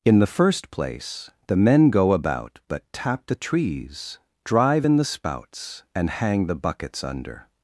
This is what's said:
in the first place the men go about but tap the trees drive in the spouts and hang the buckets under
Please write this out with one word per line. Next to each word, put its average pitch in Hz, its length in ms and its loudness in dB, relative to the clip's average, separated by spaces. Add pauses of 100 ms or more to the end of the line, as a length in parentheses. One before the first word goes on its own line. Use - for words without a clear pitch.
in 110 140 6
the 104 80 6
first - 460 0
place - 580 -10 (160)
the 98 100 -2
men 127 360 6
go 98 220 4
about 71 440 -4 (100)
but 73 140 -8 (100)
tap - 360 -8
the 131 80 -4
trees 73 800 -6 (260)
drive 135 440 2
in 151 100 4
the 147 80 4
spouts - 800 -10 (100)
and 85 160 -2
hang 101 360 -2
the 85 100 -4
buckets - 480 -8
under 62 460 -10 (140)